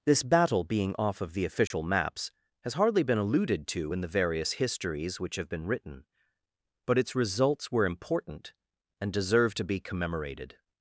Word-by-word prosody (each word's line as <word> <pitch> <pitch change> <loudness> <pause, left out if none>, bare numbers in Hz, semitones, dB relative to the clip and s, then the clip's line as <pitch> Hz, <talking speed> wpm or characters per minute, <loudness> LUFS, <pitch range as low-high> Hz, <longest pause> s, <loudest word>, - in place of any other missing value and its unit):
This 145 -1 +6
battle 170 - +5
being 95 +2 -1
off 105 -2 -1
of 90 -4 -6
the 95 0 -2
official 80 -2 0
maps 85 -3 -1 0.3
has 120 - -5
hardly 210 +4 +4
been 125 -3 +2
alluded 105 - +1
to 75 - -3
in 90 - -2
the 90 - -4
various 85 -3 +1
histories 90 - -3
which 90 - -5
have - - -6
been 85 -1 -6
written; 75 - -5 0.8
but 125 0 +4
its 130 - 0
results 130 +4 +1
were 110 -5 +4
important 90 - -5 0.5
and 100 0 -3
deserve 105 +3 +3
to - - -1
be 100 -2 -2
commemorated. 85 -7 -6
100 Hz, 170 wpm, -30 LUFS, 85-125 Hz, 0.8 s, This